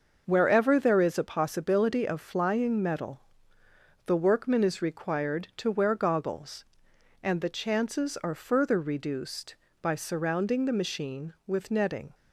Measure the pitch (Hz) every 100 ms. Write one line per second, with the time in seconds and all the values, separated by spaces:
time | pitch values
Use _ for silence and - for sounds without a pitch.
0 | _ _ - 180 180 220 240 285 247 202
1 | 175 165 160 - 156 - 160 196 226 247
2 | 233 165 - 180 180 220 240 220 185 156
3 | 120 139 _ _ _ _ _ _ _ _
4 | - 175 175 226 - 247 202 - 165 -
5 | - 151 147 156 180 - 233 208 202 220
6 | 180 160 143 80 147 - - _ _ _
7 | _ _ 190 175 170 - 226 214 233 -
8 | 285 - 175 156 - 247 277 202 151 143
9 | 147 135 - - - - _ _ 170 156
10 | - 165 165 170 208 247 262 226 180 -
11 | 143 131 160 - - 190 - 214 196 135
12 | - - _